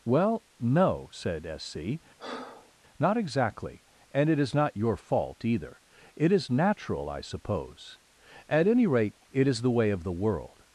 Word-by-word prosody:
"Well, 195 - +3
no," 140 +10 +2
said - - -6
S - - -9
C. - - -7 1.0
"Not 210 - +3
exactly. 135 - -2 0.3
And 140 +3 +3
it 160 -2 +4
is 145 -4 0
not 150 -6 +2
your 110 +1 +1
fault - - -3
either. 115 -1 -3 0.3
It 160 +3 +3
is 200 -8 +3
natural, 125 - 0
I 70 -1 -7
suppose; 65 -1 -8 0.5
at 160 +7 +4
any 235 0 +6
rate, 110 - +1 0.2
it 135 +1 +4
is 120 -4 0
the 125 -2 +2
way 110 -3 +4
of 95 -5 -4
the 95 -2 -4
world. 100 -1 -3
135 Hz, 160 wpm, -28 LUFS, 110-165 Hz, 1.0 s, any